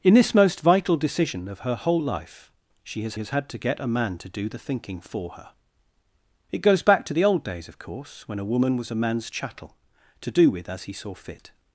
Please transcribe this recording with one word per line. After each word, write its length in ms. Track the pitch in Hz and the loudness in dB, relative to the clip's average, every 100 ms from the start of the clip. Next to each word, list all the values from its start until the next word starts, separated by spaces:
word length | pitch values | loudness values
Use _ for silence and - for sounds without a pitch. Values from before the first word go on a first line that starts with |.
In 120 | 190 | 8
this 180 | 226 233 | 8 8
most 280 | 214 196 - | 6 6 4
vital 360 | 165 190 185 160 | 4 4 2 0
decision 500 | 147 - 165 92 92 | 0 0 -2 -2 -8
of 120 | 98 | -6
her 160 | 127 | -4
whole 260 | 117 165 170 | -2 0 0
life, 500 | 143 85 80 - _ _ _ _ | 0 -4 -8 -20 _ _ _ _
she 200 | - 110 | -12 -8
has 120 | 110 110 | -6 -8
has 120 | 107 | -4
had 200 | 139 139 | -6 -6
to 80 | 113 | -6
get 240 | 123 - | -4 -4
a 60 | 127 | -4
man 300 | 117 113 87 | -2 -2 -6
to 100 | 95 | -10
do 180 | 101 104 | -8 -8
the 100 | 120 | -8
thinking 440 | - 127 - 90 | -8 -8 -8 -12
for 300 | - 107 87 | -8 -8 -8
her. 180 | - - _ _ _ _ _ _ _ _ _ _ | -12 -20 _ _ _ _ _ _ _ _ _ _
It 80 | 190 | 0
goes 200 | 208 190 | 2 4
back 220 | - 202 - | 4 4 2
to 80 | |
the 120 | 143 202 | 0 2
old 180 | 185 | 0
days, 240 | - 87 82 | -2 -10 -12
of 120 | - | -16
course, 460 | - 101 143 - - | -12 -12 -14 -18 -10
when 140 | 101 | -6
a 60 | 101 | -2
woman 320 | 123 131 127 | 0 2 0
was 120 | 117 | -4
a 120 | 113 | -2
man's 280 | 117 113 110 | -2 -2 -6
chattel, 460 | - 117 - - _ _ _ _ _ | -10 -10 -12 -20 _ _ _ _ _
to 100 | - | -4
do 180 | 170 160 | 4 4
with 200 | 95 - | 4 -8
as 140 | 95 | -10
he 100 | - | -10
saw 220 | - 104 92 | -10 -10 -12
fit. 360 | - 90 - _ _ | -14 -16 -18 _ _